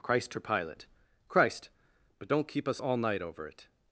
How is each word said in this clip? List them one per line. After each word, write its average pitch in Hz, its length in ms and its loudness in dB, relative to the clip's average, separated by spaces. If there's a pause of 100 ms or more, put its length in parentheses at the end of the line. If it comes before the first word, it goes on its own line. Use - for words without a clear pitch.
Christ 120 340 0
or 117 40 -4
Pilate? 90 480 -4 (400)
Christ, - 420 4 (500)
but 98 100 -14
don't 147 200 2
keep 143 200 -4
us 123 140 -2
all 127 180 0
night 107 240 0
over 80 260 -8
it. - 200 -18 (240)